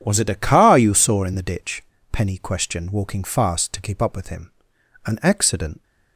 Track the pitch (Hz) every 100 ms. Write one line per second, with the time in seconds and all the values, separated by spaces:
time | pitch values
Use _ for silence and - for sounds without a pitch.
0 | - 101 107 101 - 151 226 156 110 98
1 | - 104 92 92 90 87 - - _ _
2 | _ - 101 92 - 95 - 87 87 104
3 | 98 101 95 - 101 85 - - 101 98
4 | 113 - - 82 85 _ _ _ _ _
5 | - 113 170 202 - - 76 - _ _
6 | _